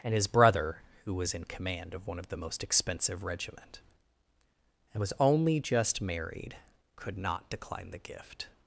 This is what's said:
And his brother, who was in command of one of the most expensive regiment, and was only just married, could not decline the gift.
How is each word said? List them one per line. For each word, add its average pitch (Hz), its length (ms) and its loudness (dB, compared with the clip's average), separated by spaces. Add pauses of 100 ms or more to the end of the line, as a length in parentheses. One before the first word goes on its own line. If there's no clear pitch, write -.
And 110 100 0
his 107 140 2
brother, 95 500 6 (280)
who 104 80 -4
was 90 200 -2
in 85 120 -6
command 90 480 -6
of 90 140 -8
one 87 120 -6
of 90 100 -10
the - 80 -6
most - 260 -6
expensive - 600 0
regiment, - 580 -8 (1120)
and 107 80 -4
was 104 220 -2
only 156 400 6
just 117 400 0
married, 85 560 -6 (400)
could 101 220 -8
not 87 320 -4
decline 90 400 -8
the 85 80 -12
gift. - 500 -14 (180)